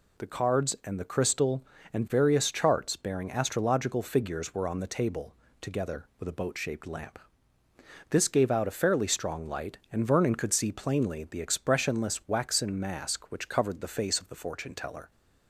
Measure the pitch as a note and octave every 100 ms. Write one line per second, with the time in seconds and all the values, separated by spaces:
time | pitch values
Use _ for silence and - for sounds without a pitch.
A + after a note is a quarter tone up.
0 | _ _ A2 - B2 B2+ C#3 - - G2
1 | F2+ - B2+ - C3+ C3 - - - A2+
2 | A2+ A#2+ D3 D3 - - D#3+ G2+ - -
3 | G2 F#2 F#2 A#2+ C3 A#2+ A2 B2+ B2+ B2
4 | - C3+ G#2 E2 D#2+ F#2+ F#2 F2+ F#2 -
5 | A#2 E2+ - _ _ _ - G2 F2 D#2
6 | - _ F2 E2 F2+ - - D2 E2+ D#2+
7 | D2+ - - _ _ _ _ _ - -
8 | - D#3 - C#3+ B2+ A#2 G2+ - F3 E3+
9 | G2+ - E2+ D#2+ D#2 C#2+ E2 - _ A2
10 | A2+ D3+ D#3+ A2+ A2 - A2 - C#3+ C#3+
11 | A2 D#2 D#2 F2 D#2 - - C3 - A#2
12 | G#2+ - - A2 B2 - G#2 G2 F#2+ E2+
13 | - - - - - - G#2 E2+ F2+ -
14 | G2 - - - F2 - - - - -
15 | F2+ _ _ _